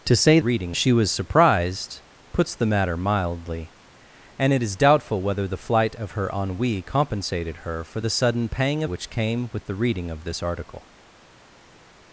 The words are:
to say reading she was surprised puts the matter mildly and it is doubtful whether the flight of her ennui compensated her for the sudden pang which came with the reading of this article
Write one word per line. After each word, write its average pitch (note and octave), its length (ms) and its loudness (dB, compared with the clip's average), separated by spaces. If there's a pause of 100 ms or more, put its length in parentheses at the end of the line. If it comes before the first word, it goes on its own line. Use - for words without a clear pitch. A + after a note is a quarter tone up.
to B2 100 4
say D#3 240 6
reading F#2+ 360 -2
she - 160 2
was A2+ 200 4
surprised G2 880 2 (320)
puts - 240 -2
the A#2 100 0
matter G2 300 2
mildly E2+ 760 -2 (680)
and C#3 160 2
it B2+ 80 2
is G2+ 140 -4
doubtful C#3 460 4
whether G2 240 0
the F#2 120 -4
flight A2+ 380 0
of G#2+ 160 -10
her G2 180 -2
ennui G2 520 -2
compensated F2+ 760 -4
her E2 260 -8
for - 160 -8
the A2 100 -4
sudden A#2 400 0
pang D3 360 -2
which - 260 -6
came A#2 400 -2
with - 160 -8
the G2+ 80 -4
reading F#2 360 -2
of D#2 120 -8
this E2 200 -6
article - 460 -8 (1200)